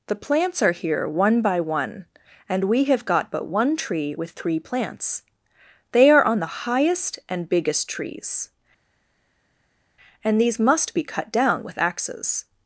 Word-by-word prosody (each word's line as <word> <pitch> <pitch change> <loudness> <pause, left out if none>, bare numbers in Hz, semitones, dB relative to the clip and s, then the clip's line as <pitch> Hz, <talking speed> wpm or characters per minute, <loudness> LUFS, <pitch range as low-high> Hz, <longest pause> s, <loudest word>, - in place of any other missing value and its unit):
"The 210 - -2
plants 315 - -1
are - - +6
here 170 -2 -3
one 205 +8 +2
by 185 -5 +1
one, 160 +5 -4 0.4
and 190 0 -1
we 230 +8 +2
have 265 -4 +1
got 175 - +1
but - - -5
one 230 - 0
tree 160 - -4
with 165 +2 -7
three 160 -1 -3
plants. 250 +9 -4 0.7
They 255 +4 +8
are 295 -2 +9
on 225 0 +2
the 165 - -6
highest 305 +10 0
and 175 -2 -6
biggest 155 -4 +1
trees, - - -6 1.8
and 220 0 +2
these 235 0 +2
must 275 +8 +3
be 335 - -1
cut 220 - -7
down 240 +4 +2
with - - -13
axes. - - -2
220 Hz, 155 wpm, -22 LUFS, 175-275 Hz, 1.8 s, are